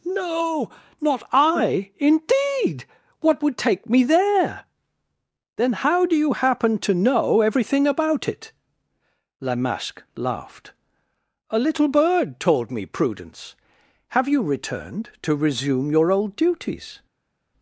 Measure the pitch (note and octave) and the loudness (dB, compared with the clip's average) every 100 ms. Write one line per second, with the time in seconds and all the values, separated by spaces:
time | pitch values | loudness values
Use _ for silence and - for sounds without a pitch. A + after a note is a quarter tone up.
0 | E4+ F#4+ F4+ E4 E4 D#4+ A#3 - _ _ | -4 -6 -4 -2 -2 -2 -6 -8 _ _
1 | D4+ C4 - - D#4 - G3 C3+ G3 _ | -2 -2 0 2 4 2 0 0 -4 _
2 | C#4+ D#4 - C5+ C#5 C#5 G4 C3+ - _ | 4 4 4 2 2 0 -2 -4 -12 _
3 | _ _ D#4+ D#4 D4 B3 C4 G3 - B3 | _ _ 0 2 0 0 0 0 2 2
4 | B3 D#4+ G4+ G4+ D#4 - _ _ _ _ | 4 4 4 2 0 -4 _ _ _ _
5 | _ _ _ _ _ - B3 G#3+ C#4+ F4 | _ _ _ _ _ -2 -2 0 0 2
6 | F4+ D#4+ D4+ A3+ C4 B3+ A3+ A3 - F3 | 2 2 0 0 0 2 0 0 0 2
7 | G#3+ C4 A#2+ G3+ G#3+ B3+ A3+ C#4 C#4+ C#4 | 2 2 2 2 2 0 0 2 2 0
8 | D#4 D#4 - - - _ _ _ _ _ | 0 0 -2 -8 -16 _ _ _ _ _
9 | _ _ _ _ C3 B2 B2+ G#2 - - | _ _ _ _ -4 -2 -2 -4 -8 -14
10 | _ - B2 G2 C2+ - - _ _ _ | _ -6 -6 -6 -10 -20 -20 _ _ _
11 | _ _ _ _ _ A3+ C#4 - D4 D4 | _ _ _ _ _ -2 0 0 2 4
12 | D#4+ F4+ G#3 C3 F#3 C#3+ A2 A#2+ F#2+ - | 2 2 -2 -2 0 2 0 -6 -8 -2
13 | C3+ F#2 E2 - - _ _ _ _ _ | -2 -2 -14 -18 -20 _ _ _ _ _
14 | _ - B3+ C#4+ E3 C#3 - G#2 D#2+ D3 | _ -8 -2 -2 -2 -6 -6 -10 -10 -12
15 | A3+ _ - D3+ D3+ B2 C#3+ C3 C#3+ D#3 | -12 _ -6 -2 -2 -2 -2 -2 0 0
16 | E3 G3 G#3 - E4+ E4+ - - - - | 2 0 -2 -2 -2 -2 -8 -10 -14 -20
17 | _ _ _ _ _ _ | _ _ _ _ _ _